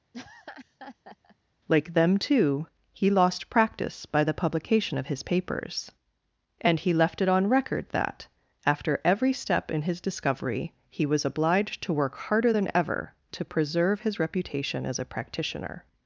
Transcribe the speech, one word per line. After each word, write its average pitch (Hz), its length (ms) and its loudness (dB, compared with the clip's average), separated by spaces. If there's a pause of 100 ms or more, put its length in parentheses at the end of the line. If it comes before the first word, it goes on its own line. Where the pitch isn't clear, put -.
(1700)
Like 160 260 2
them, 170 240 6
too, 160 500 2 (240)
he 196 180 0
lost 180 400 2
practice - 560 0
by 151 180 2
the 151 100 2
publication 165 640 0
of 131 100 -6
his 135 160 -6
papers; - 680 -4 (720)
and 165 180 2
he 175 140 2
left 165 280 2
it 185 80 2
on 185 180 2
record 262 420 0
that, - 380 -4 (380)
after 147 380 0
every 226 300 2
step - 380 -2
in 151 120 -2
his 175 180 -4
discovery, 131 720 -4 (160)
he - 160 -2
was 147 200 0
obliged 165 580 0
to 170 100 -2
work 143 220 0
harder 226 380 2
than 208 220 2
ever - 400 -2 (180)
to - 140 -6
preserve 170 560 0
his 214 180 -4
reputation 139 640 -4
as 131 140 -4
a 127 60 -4
practitioner. - 800 -8 (200)